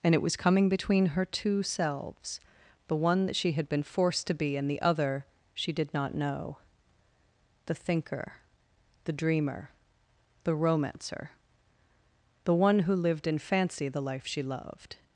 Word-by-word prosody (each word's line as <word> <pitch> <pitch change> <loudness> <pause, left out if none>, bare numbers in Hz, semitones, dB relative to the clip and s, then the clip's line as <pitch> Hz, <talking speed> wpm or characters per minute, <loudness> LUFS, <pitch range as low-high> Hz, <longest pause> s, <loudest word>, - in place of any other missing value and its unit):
And 165 -1 +7
it 155 - +3
was - - +1
coming 190 +2 +5
between 190 0 +3
her 185 +3 0
two 200 +2 0
selves, 155 -6 -3 0.5
the 160 - 0
one 175 +4 +3
that - - -3
she 175 -3 +2
had 150 -1 -2
been 145 -1 0
forced 180 +5 +1
to 180 - +1
be 150 -3 -1
and 140 0 -2
the 145 - -3
other 145 -5 +1 0.3
she 170 - -2
did 155 -2 -3
not 140 -2 -2
know 145 -1 -4 1.1
the 165 - 0
thinker, 165 -1 -3 0.7
the 165 - -2
dreamer, 155 -2 -1 0.7
the 165 - +1
romancer, 160 -2 -1 1.1
the 175 - +5
one 200 +4 +6
who 195 +1 +3
lived 165 -3 0
in 155 -1 +1
fancy 180 -2 0
the 140 +1 -4
life 135 -1 -5
she 150 - -3
loved. 130 -2 -9
160 Hz, 160 wpm, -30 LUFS, 145-180 Hz, 1.1 s, And